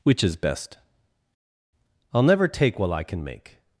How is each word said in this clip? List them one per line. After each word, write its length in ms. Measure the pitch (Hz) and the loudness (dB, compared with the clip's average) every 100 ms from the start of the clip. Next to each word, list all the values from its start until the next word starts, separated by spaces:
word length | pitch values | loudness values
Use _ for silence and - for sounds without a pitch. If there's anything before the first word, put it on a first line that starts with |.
Which 200 | - 127 | 2 2
is 120 | 95 | 0
best?" 420 | 80 78 71 - - _ _ _ _ _ _ _ _ _ _ _ _ _ | -2 -4 -6 -12 -20 _ _ _ _ _ _ _ _ _ _ _ _ _
"I'll 100 | 120 | 2
never 240 | 135 196 185 | 4 4 0
take 300 | - 139 - | 0 -2 0
while 160 | 92 | -4
I 100 | 82 | -4
can 200 | 78 90 | -6 -8
make." 380 | 71 57 - _ _ _ | -8 -14 -20 _ _ _